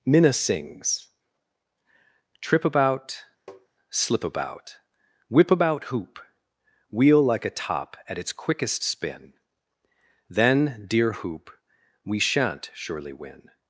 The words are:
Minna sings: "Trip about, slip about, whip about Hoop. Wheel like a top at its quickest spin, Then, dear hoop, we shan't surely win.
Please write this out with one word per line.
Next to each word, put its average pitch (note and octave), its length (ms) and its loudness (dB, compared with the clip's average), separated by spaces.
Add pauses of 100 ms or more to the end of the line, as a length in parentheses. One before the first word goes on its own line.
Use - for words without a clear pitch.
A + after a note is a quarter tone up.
Minna D3+ 300 6
sings: C#2+ 760 -4 (1300)
"Trip - 240 0
about, C3+ 580 0 (680)
slip - 360 -2
about, C#2+ 500 -8 (540)
whip D#3+ 200 6
about E3+ 360 2
Hoop. A2+ 340 -8 (720)
Wheel C#3+ 320 6
like A#2 220 0
a - 40 -2
top - 460 -6 (140)
at F2+ 80 -8
its - 160 -8
quickest - 500 -4
spin, - 520 -8 (920)
Then, A#2 600 2
dear A2+ 260 2
hoop, E2 380 -10 (520)
we G#2 140 -4
shan't - 560 -2
surely D2 400 -10
win. C#2 380 -18 (180)